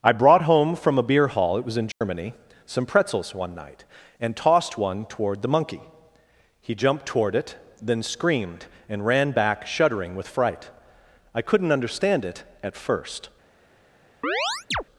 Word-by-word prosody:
I 115 - +7
brought 135 - +8
home 160 0 +4
from 155 -3 +1
a 125 - +4
beer 140 +3 +4
hall - - 0
it 125 - -4
was 115 -1 -5
in 115 -2 -1
Germany 105 -1 -6 0.3
some 125 -1 -4
pretzels 200 - +1
one 90 -2 -7
night, 75 -5 -17 0.4
and 115 -1 -2
tossed 165 +6 +3
one 100 0 -3
toward 100 -3 -5
the - - -2
monkey. 155 +4 -1 0.8
He 115 - -6
jumped 135 +4 0
toward 105 -6 0
it, - - -3 0.2
then 115 +1 -1
screamed 110 - -2 0.2
and 105 -1 -7
ran 135 +4 +3
back 105 -4 0
shuddering 100 - 0
with 95 - -9
fright. - - -2 0.7
I - - 0
couldn't 180 -8 +2
understand 145 - 0
it 90 -2 -10 0.2
at - - -8
first. - - -5
120 Hz, 155 wpm, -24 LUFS, 105-150 Hz, 0.8 s, brought